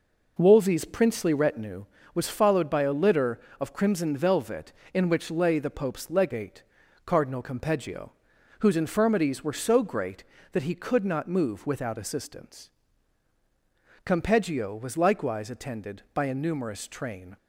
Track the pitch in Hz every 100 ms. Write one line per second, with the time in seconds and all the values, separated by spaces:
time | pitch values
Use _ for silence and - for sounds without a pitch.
0 | _ _ _ - 175 220 190 160 - -
1 | 233 - 180 143 147 120 107 92 101 _
2 | - 175 - - 208 190 151 151 139 143
3 | 196 160 123 117 - - 139 - 202 180
4 | 165 139 175 185 110 85 - _ - 185
5 | 180 165 - 165 175 156 139 - 135 -
6 | - 170 190 117 101 - _ _ _ _
7 | - 170 143 131 - 123 156 156 110 -
8 | - _ _ _ _ _ 214 165 156 -
9 | 226 208 147 127 151 - - 240 214 117
10 | 92 95 - - - 190 143 175 - 247
11 | 196 160 - 185 139 98 143 135 120 110
12 | 104 151 - - - - - _ _ _
13 | _ _ _ _ _ _ _ _ _ _
14 | - 175 170 220 185 143 98 107 123 165
15 | 175 214 139 107 107 127 143 113 101 98
16 | _ - 139 131 160 151 117 101 - -
17 | 131 95 92 -